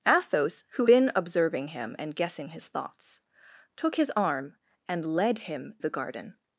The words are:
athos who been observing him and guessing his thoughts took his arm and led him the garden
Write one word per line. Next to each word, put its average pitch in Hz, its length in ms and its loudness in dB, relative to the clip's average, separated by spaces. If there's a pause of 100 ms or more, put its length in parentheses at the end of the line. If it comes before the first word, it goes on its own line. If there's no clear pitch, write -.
athos 196 640 2
who - 160 2
been 254 280 8
observing 165 540 0
him 120 320 -8
and 156 160 -8
guessing 170 340 -6
his 160 180 -10
thoughts - 540 -10 (540)
took 320 200 -2
his 311 220 0
arm 147 400 -2 (320)
and 160 260 -2
led 214 260 2
him 143 360 -10
the 156 140 -4
garden - 440 -2 (240)